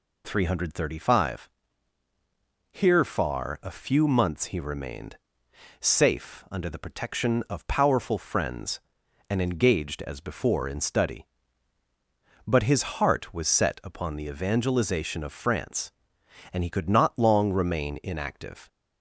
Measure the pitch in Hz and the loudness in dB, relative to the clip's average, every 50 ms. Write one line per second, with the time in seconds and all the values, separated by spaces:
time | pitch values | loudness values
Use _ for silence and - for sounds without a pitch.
0 | _ _ _ _ _ - - 107 92 82 92 80 90 82 - - 82 73 78 78 | _ _ _ _ _ -4 -2 0 0 0 0 -2 -2 -6 -4 -6 -6 -6 -6 -4
1 | - - 123 110 80 65 57 - - _ _ _ _ _ _ _ _ _ _ _ | 2 4 4 4 4 0 -4 -8 -14 _ _ _ _ _ _ _ _ _ _ _
2 | _ _ _ _ _ _ _ _ _ _ _ _ _ _ _ - 202 185 175 175 | _ _ _ _ _ _ _ _ _ _ _ _ _ _ _ 2 4 6 6 6
3 | 160 - - - 90 73 69 65 64 - 76 - - 95 - - - - 135 147 | 4 2 0 0 0 0 0 -2 -4 -4 -6 -8 -8 -12 -12 -12 -4 0 2 2
4 | 156 147 131 120 107 85 76 - - - - 90 71 73 73 71 69 62 57 52 | 4 4 4 4 4 2 0 -4 -8 -6 -6 -6 -4 -4 -4 -4 -6 -8 -8 -10
5 | 55 55 - - _ _ _ _ _ _ _ - - - - _ - - - - | -12 -14 -16 -18 _ _ _ _ _ _ _ -20 -20 -20 -18 _ -2 0 2 4
6 | 156 123 80 - - - - - - - 95 95 87 85 - - - 85 _ - | 4 2 2 -2 -8 -14 -20 -20 -14 -8 -6 -6 -6 -6 -8 -8 -12 -12 _ -8
7 | 127 - - - - 120 117 117 - - - - _ - - - 143 147 135 123 | -8 -8 -4 -2 0 0 0 0 -2 -4 -8 -8 _ -4 0 2 4 4 4 2
8 | - - 117 98 - - - 98 80 62 62 58 53 - - - _ _ _ _ | 0 -2 -4 -4 -4 -2 -2 -2 -2 -2 -4 -8 -8 -8 -10 -10 _ _ _ _
9 | _ _ _ _ _ _ 101 92 90 90 87 80 123 127 113 82 76 71 - - | _ _ _ _ _ _ -2 0 0 -2 0 4 4 4 4 4 0 -6 -10 -10
10 | - - 67 71 _ 76 - - - 123 101 73 65 67 69 76 - - - 110 | -10 -10 -10 -10 _ -12 -10 -2 0 0 0 0 -2 -4 -4 -6 -6 -2 0 0
11 | 90 76 60 - - _ _ _ _ _ _ _ _ _ _ _ _ _ _ _ | 0 0 -4 -12 -16 _ _ _ _ _ _ _ _ _ _ _ _ _ _ _
12 | _ _ _ _ _ _ _ _ _ - 113 127 110 117 143 123 - - - - | _ _ _ _ _ _ _ _ _ 2 2 2 4 4 2 2 2 -4 -2 0
13 | 214 165 85 - - - - 85 80 - - - 107 78 - - - 95 - - | 2 2 2 2 -2 -8 -8 -6 -2 -2 0 2 2 0 0 -4 -14 -16 -8 -6
14 | 90 82 76 73 76 73 71 71 - 95 107 120 117 135 131 123 110 - 95 82 | -6 -6 -4 -6 -6 -8 -6 -4 -2 0 0 0 0 2 2 2 2 2 0 -2
15 | 78 - - 85 76 71 - - - 120 113 82 - - - - - - _ _ | -2 -4 -6 -6 -6 -6 -10 -4 0 0 0 0 -2 -6 -8 -10 -10 -10 _ _
16 | _ _ _ _ _ _ - - - - - 90 87 85 - 98 82 85 104 113 | _ _ _ _ _ _ -20 -20 -18 -6 -4 -2 -2 0 -2 -2 0 4 4 6
17 | 151 - _ - 113 113 107 104 104 104 92 95 90 87 87 78 73 73 73 - | 4 4 _ 4 4 6 6 6 4 2 2 2 0 0 0 -2 -2 -4 -6 -6
18 | - - 90 78 71 67 - _ - 50 50 - - _ _ _ _ _ _ _ | -6 -6 -6 -4 -6 -8 -8 _ -14 -14 -14 -16 -20 _ _ _ _ _ _ _